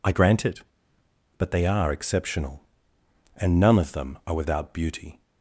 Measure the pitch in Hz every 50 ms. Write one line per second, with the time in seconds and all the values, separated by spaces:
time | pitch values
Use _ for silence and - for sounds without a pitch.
0 | - 98 92 - 92 95 110 107 - 113 87 - - _ _ _ _ _ _ _
1 | _ _ _ _ _ _ _ _ 92 - - 87 87 90 101 104 87 76 73 -
2 | - - - 92 - - - 85 73 67 69 69 _ _ _ _ _ _ _ _
3 | _ _ _ _ _ _ _ - - 92 87 87 95 110 113 101 78 71 - 73
4 | 69 67 71 - _ - 82 80 76 76 76 73 76 - _ 85 82 80 - -
5 | 78 78 - _ _ _ _ _